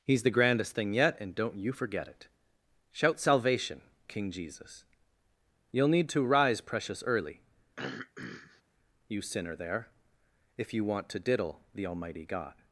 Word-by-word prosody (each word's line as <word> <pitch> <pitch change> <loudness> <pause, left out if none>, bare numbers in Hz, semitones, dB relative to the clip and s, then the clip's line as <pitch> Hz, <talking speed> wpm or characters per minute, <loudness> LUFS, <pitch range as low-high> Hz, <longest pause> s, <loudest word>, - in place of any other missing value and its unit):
He's 135 -4 +3
the 130 - +6
grandest 120 -2 +4
thing 105 -3 -2
yet 145 +8 +5
and 95 -4 -10
don't 110 0 -2
you 100 +5 -3
forget 125 -8 -5
it. - - -20 0.6
Shout 155 +1 +3
salvation 130 -4 +3 0.2
King 100 -3 -6
Jesus. 85 -5 -12 0.9
You'll 135 +4 +4
need 165 0 +4
to 145 -4 +2
rise 130 -4 +5
precious - - -5
early, - - -1 1.7
you 105 -2 -5
sinner 85 -2 -5
there, - - -5 0.7
if - - -6
you 110 -1 0
want 105 -1 -3
to 105 - -5
diddle 125 +6 0
the 100 -1 -5
Almighty 85 -2 -8
God. - - -7
115 Hz, 145 wpm, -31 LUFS, 100-130 Hz, 1.7 s, the